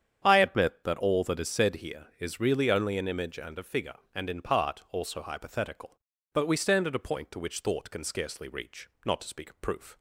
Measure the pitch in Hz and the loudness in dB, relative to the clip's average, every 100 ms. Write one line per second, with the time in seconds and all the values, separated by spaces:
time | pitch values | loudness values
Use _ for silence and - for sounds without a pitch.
0 | _ _ 202 196 190 113 85 - - 85 | _ _ 6 8 6 6 4 2 -4 0
1 | 98 92 92 85 85 - 107 87 82 76 | 4 4 2 -2 -2 2 2 2 -10 -12
2 | 76 _ 87 - 120 135 131 101 104 98 | -16 _ -8 -2 2 2 4 2 2 -2
3 | 95 90 85 - 82 80 - 139 80 - | -2 -2 -4 -8 -12 -12 -6 -6 -6 -16
4 | _ 95 92 87 - 123 76 - _ 92 | _ -8 -6 -8 0 0 0 -4 _ -6
5 | 82 - 76 73 - - 98 - - _ | -4 -8 -8 -10 -6 -6 -6 -8 -18 _
6 | _ _ _ 151 151 160 - 196 170 131 | _ _ _ -2 0 0 4 4 2 -4
7 | - 151 78 - 82 - - 80 - - | -4 -6 -6 -6 -6 -2 -2 -2 -6 -10
8 | 76 - 76 - 69 65 - - - _ | -6 -6 -6 -8 -10 -10 -10 -16 -20 _
9 | - 87 - - - - - - - - | -2 -2 -4 -12 -14 -6 -4 -4 -8 -20